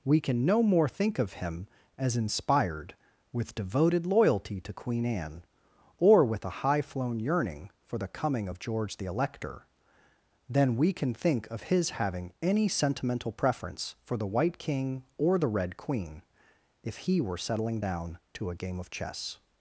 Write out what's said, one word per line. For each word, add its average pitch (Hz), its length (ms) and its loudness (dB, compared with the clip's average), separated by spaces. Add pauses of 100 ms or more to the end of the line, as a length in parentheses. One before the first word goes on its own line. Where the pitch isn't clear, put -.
We 147 160 4
can 123 260 2
no 214 180 4
more 175 260 4
think 214 300 -2
of 104 140 0
him 87 340 -6 (300)
as 127 200 0
inspired 101 800 0 (360)
with 117 240 -4
devoted 156 500 2
loyalty 170 540 2
to 95 140 -10
Queen 120 320 -2
Anne, 85 400 -4 (540)
or 185 260 8
with 110 180 -2
a 95 180 -6
high 147 200 2
flown 123 380 -4
yearning 107 500 -2 (140)
for - 160 -6
the 98 80 -4
coming 120 420 -2
of 90 120 -8
George 110 380 -4
the 98 80 -6
Elector, 90 600 -4 (840)
than 127 300 4
we 175 160 2
can 127 200 -2
think 135 380 0
of 113 120 -8
his 180 280 0
having 90 400 -4 (100)
any 202 260 2
sentimental 123 640 -2
preference - 680 -2
for - 140 -4
the 104 120 -4
white 139 300 0
king 135 460 -4 (140)
or 180 200 2
the 156 100 2
red 92 280 0
queen, 82 480 -6 (580)
if - 180 -8
he 185 200 2
were 95 180 -2
settling 113 440 -2
down 85 400 -4 (160)
to 92 160 -4
a 85 40 -6
game 92 240 -6
of 90 120 -10
chess. - 480 -10 (220)